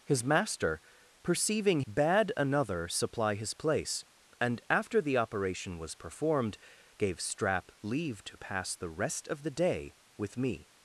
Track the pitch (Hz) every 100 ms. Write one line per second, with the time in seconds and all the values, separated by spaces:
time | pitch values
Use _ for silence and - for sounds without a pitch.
0 | - 135 123 156 214 - 85 78 - -
1 | - - - 170 - 214 202 160 131 104
2 | 147 196 202 - 139 143 110 87 82 -
3 | 117 - 107 104 107 - 156 127 76 -
4 | - - - - 120 117 - 175 214 226
5 | 147 127 113 107 95 90 101 85 80 -
6 | 85 - 156 147 110 - - - - -
7 | 101 85 - - 101 92 - - 104 135
8 | 165 101 - - - 98 92 - 87 80
9 | 127 - - 151 151 135 175 101 71 -
10 | _ - 104 - 131 78 - _